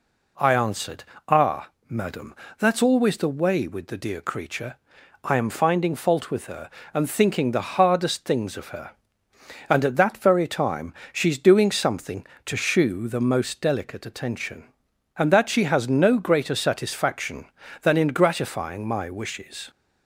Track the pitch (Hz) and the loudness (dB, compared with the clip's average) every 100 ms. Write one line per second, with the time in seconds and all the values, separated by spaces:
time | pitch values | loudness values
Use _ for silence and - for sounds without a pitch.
0 | _ _ _ - 139 123 117 98 - 80 | _ _ _ -2 2 2 0 -4 -10 -12
1 | - - - 151 127 71 - _ _ 117 | -18 -20 2 4 4 0 -12 _ _ -6
2 | 92 - - - - - 214 220 247 254 | -6 -10 -16 -18 -20 0 0 2 2 4
3 | 233 - 160 139 175 185 95 95 85 107 | 2 0 -4 0 0 0 -4 -8 -10 -8
4 | 110 87 - 107 82 - 120 - _ - | -6 -6 -8 -10 -10 -10 -10 -14 _ -20
5 | - _ - 135 117 - 165 180 170 151 | -20 _ 0 0 0 2 2 2 0 -2
6 | - 165 - 131 - 82 80 - - 151 | 0 0 -2 -8 -8 -14 -14 -18 -6 -4
7 | 151 - 208 - 131 117 - - 185 180 | -2 2 2 2 0 -2 -4 2 4 4
8 | 170 - - 135 104 - - 85 76 _ | -2 -6 -2 -2 -2 -8 -14 -14 -16 _
9 | _ _ _ _ - - - 143 135 127 | _ _ _ _ -20 -20 0 2 2 2
10 | 196 - 196 180 160 - 131 78 82 - | 2 4 2 4 0 -2 -2 -2 -8 -14
11 | - - 175 139 190 202 208 - 143 98 | -12 -2 0 4 6 8 4 2 0 -2
12 | - 92 - - - 123 - 190 135 90 | -6 -10 -12 -16 -8 -4 0 2 2 0
13 | 117 123 123 127 - - 160 131 - 107 | -4 0 2 2 -2 -4 -2 -2 -6 -14
14 | 117 - 127 107 - 85 - _ _ _ | -14 -8 -8 -6 -10 -12 -20 _ _ _
15 | _ - 151 196 226 - 165 151 120 131 | _ -2 4 4 4 0 2 0 2 4
16 | 190 240 180 160 - 139 147 117 120 - | 4 2 2 0 0 -2 -2 -2 -6 -2
17 | 147 - - 73 - _ - - 165 156 | -2 -2 -10 -10 -16 _ -20 -2 2 2
18 | 156 131 170 175 127 - 82 92 107 110 | 2 4 2 2 -6 -6 -8 -8 -6 -4
19 | 87 95 113 - - - - _ _ _ | -6 -8 -10 -12 -14 -16 -18 _ _ _